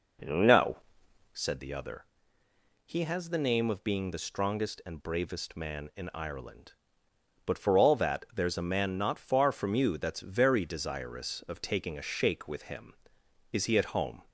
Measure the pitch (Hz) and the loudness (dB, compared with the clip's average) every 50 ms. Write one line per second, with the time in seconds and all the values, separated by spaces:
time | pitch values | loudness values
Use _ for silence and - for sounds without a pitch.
0 | _ _ _ - - 67 73 85 101 117 123 92 - - 62 - - - _ - | _ _ _ -14 -6 -2 0 4 8 8 8 8 8 2 -4 -8 -14 -20 _ -20
1 | _ _ _ _ _ _ _ - - - 73 67 69 67 69 69 67 64 53 - | _ _ _ _ _ _ _ -6 -4 -4 -4 -4 -6 -8 -8 -6 -6 -8 -12 -12
2 | - _ _ _ _ _ _ _ _ _ _ _ _ _ _ _ _ _ - 170 | -14 _ _ _ _ _ _ _ _ _ _ _ _ _ _ _ _ _ -4 -2
3 | 165 147 170 185 170 165 170 160 147 127 117 117 117 117 104 92 _ 107 101 98 | -2 -2 -4 -6 -4 -4 -2 0 2 4 4 4 4 2 0 0 _ 0 0 0
4 | 95 92 82 82 - - - - 98 101 104 104 107 104 - - - 90 85 76 | 0 -2 -4 -6 -8 -6 -2 0 0 0 0 0 -2 -4 -4 -10 -10 -10 -10 -8
5 | _ 82 82 87 87 - 90 85 - - - 80 80 78 76 73 73 76 _ - | _ -2 -2 -2 -2 -2 -4 -8 -8 -10 -8 -8 -6 -6 -6 -8 -8 -10 _ -10
6 | 90 82 - 78 80 78 73 67 64 - - - - - - _ _ _ _ _ | -10 -8 -8 -8 -8 -6 -6 -8 -10 -14 -16 -18 -20 -20 -20 _ _ _ _ _
7 | _ _ _ _ _ _ _ _ _ - 90 - - 104 95 95 110 147 151 117 | _ _ _ _ _ _ _ _ _ -2 -2 0 2 4 6 8 8 8 6 4
8 | 92 76 69 - - _ - 98 90 90 87 92 87 87 92 98 101 95 92 95 | 2 0 0 -2 -6 _ -4 -2 -2 0 0 -2 -2 0 0 0 0 0 -2 -2
9 | 101 110 151 - - - 131 131 139 143 127 - - 98 104 123 139 110 80 76 | -2 -2 -2 -4 -4 0 2 4 4 2 0 0 -2 0 2 2 2 0 0 -2
10 | - 82 - - 98 95 95 117 127 135 131 110 87 73 82 76 71 78 67 69 | -4 -4 -6 -6 -12 -6 0 2 4 4 4 2 0 -2 -6 -6 -4 -4 -4 -6
11 | 64 60 60 62 64 - - - - - 85 - - - 107 95 - 90 78 71 | -8 -8 -10 -10 -10 -10 -10 -10 -10 -10 -10 -10 -4 -4 -4 -2 -2 -4 -8 -6
12 | 69 - - - - 110 85 - - - 76 - - - - - - - - _ | -8 -8 -4 0 2 0 0 0 -6 -8 -8 -8 -6 -10 -12 -12 -12 -18 -20 _
13 | _ - _ _ _ _ _ _ _ _ - 104 - - 110 104 92 - - 101 | _ -20 _ _ _ _ _ _ _ _ -4 -2 0 4 2 2 2 2 0 -2
14 | 78 60 58 58 - _ | -2 -2 -6 -14 -18 _